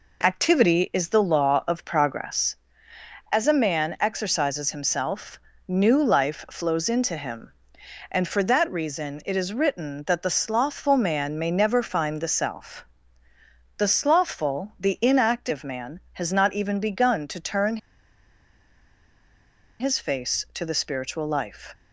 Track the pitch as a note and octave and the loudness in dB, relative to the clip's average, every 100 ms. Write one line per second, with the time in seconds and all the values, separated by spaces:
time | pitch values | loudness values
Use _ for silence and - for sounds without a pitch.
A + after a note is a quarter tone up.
0 | _ _ F#3 - - D#4+ F#3+ E3+ F3+ F#3+ | _ _ 0 2 2 6 6 4 2 -2
1 | E3+ G#3+ F#3+ D#3 C#3 C#3 - E3+ - D#3+ | 2 2 4 4 4 2 2 -4 -2 2
2 | D3 - - - - - _ _ _ - | 2 0 -6 -4 -4 -6 _ _ _ -20
3 | - - _ A3 A#3+ D4+ A3 D#3+ D#3 - | -20 -20 _ 2 4 4 4 2 -2 0
4 | G#3+ - G3+ - C#3+ C#3+ D3 D3 C#3 D3 | -2 -2 -4 0 0 -2 -6 -4 -4 -2
5 | C3+ G#3 - - _ - - F#3 G3+ C#4 | -4 -6 -10 -20 _ -20 -4 2 4 4
6 | C#4+ D3+ C#3 - - - E3 E3 E3 A#3+ | 4 4 2 -4 -14 -4 -2 0 0 -2
7 | B3 D#3+ C#3 A#2 - _ _ - - - | -2 -4 -6 -8 -14 _ _ -20 -20 -20
8 | - F#3 F3+ G#3 F#3+ C4 E4+ F3 D#3 C#3 | -6 -2 0 0 2 2 2 -2 -6 -6
9 | D3 D3 - F#3+ F#3 A3 D#4+ - D3+ C#3+ | -8 -8 -4 -4 -2 0 -2 -2 -8 -6
10 | D3 F3 F#3 - - A3 C#4+ - C#4+ C#4 | -2 -2 0 -4 -2 0 0 -2 2 2
11 | F#3+ D3+ C#3+ D3+ E3 F3+ G#3 A#3+ A3+ F3+ | 2 0 -2 -2 -2 2 2 2 0 -2
12 | D3+ D3+ D#3+ - C3+ E2 - - - _ | -2 -2 -4 -2 -4 -6 -16 -20 -20 _
13 | _ _ _ _ - _ _ - G3+ - | _ _ _ _ -20 _ _ -2 0 2
14 | C#4+ E4 F4+ - D3 C#3 G#3 - G3 - | 4 4 4 -2 -2 -2 -6 -2 -2 2
15 | B3 C4+ A3+ A#3+ - D3 C#3+ B2+ B2 E3 | 2 4 2 0 -4 -4 -6 -6 -8 -12
16 | - - E3+ F#3+ G3 G3+ G3+ G3+ G#3+ F#3+ | -14 -8 0 2 2 2 -2 -2 -2 2
17 | B3 F#3 D3 F3 - G3+ G#3 A3+ _ _ | 2 2 -4 -10 -4 0 0 -2 _ _
18 | _ _ _ _ _ _ _ _ _ _ | _ _ _ _ _ _ _ _ _ _
19 | _ _ _ _ _ _ _ _ C4 - | _ _ _ _ _ _ _ _ -2 -2
20 | - C3+ B2 - - - D#3+ D3+ - C3 | -2 -4 -2 -6 -6 -8 -4 -4 -2 -4
21 | C3 - D3+ D3 G#2+ - - - _ | -4 -6 -2 -2 -4 -10 -20 -20 _